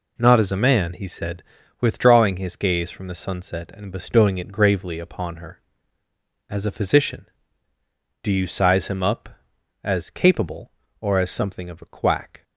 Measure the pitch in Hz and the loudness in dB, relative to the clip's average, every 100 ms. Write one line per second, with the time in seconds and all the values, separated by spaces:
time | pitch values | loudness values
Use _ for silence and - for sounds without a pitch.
0 | _ - 120 120 98 98 127 120 85 85 | _ 2 4 6 4 0 2 2 0 -6
1 | 92 - 85 85 _ _ _ _ 120 - | -12 -8 -8 -8 _ _ _ _ -2 4
2 | 127 117 107 90 92 - 98 87 85 - | 6 6 6 0 -6 -2 0 0 -2 -8
3 | 95 87 - 92 - 85 82 - 101 92 | -12 -8 -6 -8 -6 -10 -10 -14 -10 -10
4 | - 117 104 92 90 98 104 98 92 82 | 0 4 4 0 -8 2 2 2 -2 -8
5 | 85 - 87 82 82 - _ _ _ _ | -10 -8 -8 -8 -14 -18 _ _ _ _
6 | _ _ _ _ _ 101 101 - 101 143 | _ _ _ _ _ -4 -4 -4 2 2
7 | - - _ _ _ _ _ _ _ _ | 2 -10 _ _ _ _ _ _ _ _
8 | _ _ 107 95 92 - 92 92 - 95 | _ _ -2 0 -2 0 2 2 0 -2
9 | 92 117 - - _ _ _ _ - 95 | -2 -2 -10 -20 _ _ _ _ -4 -4
10 | - - 185 175 85 - - _ _ _ | -4 0 2 2 -4 -6 -12 _ _ _
11 | 104 95 92 - 101 - 87 85 - - | -2 0 0 -2 -4 -6 -12 -14 -18 -2
12 | 104 78 - - _ | 0 0 -4 -20 _